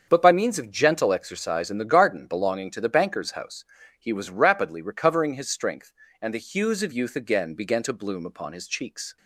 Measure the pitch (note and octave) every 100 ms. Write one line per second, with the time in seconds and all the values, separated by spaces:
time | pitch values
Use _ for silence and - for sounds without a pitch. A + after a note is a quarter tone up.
0 | _ E3+ F3+ F3 A#3 G3+ A2 G2 D3 D#3+
1 | A2 F#2 - F2+ - E2 F2 G#2 - E3
2 | F#3+ E2 B1+ F2 G2 F#2+ F#2+ G#2+ A2+ D3+
3 | F#3+ G#2+ E2+ - - - - - - _
4 | A2+ G2+ F2+ F#2 E3 G3+ F#2 E2 E2+ -
5 | D#3+ E3 D3+ C3 C3+ - G#2+ C#2+ - _
6 | - _ A2 A2+ - F#3+ A3 G#3 G3+ A#2+
7 | B2 C#3+ A2 G#2 E2 D#2+ G2+ A#2 A#2 A2+
8 | G2+ F#2 E2+ - D#2 F2 - - B2 -
9 | - -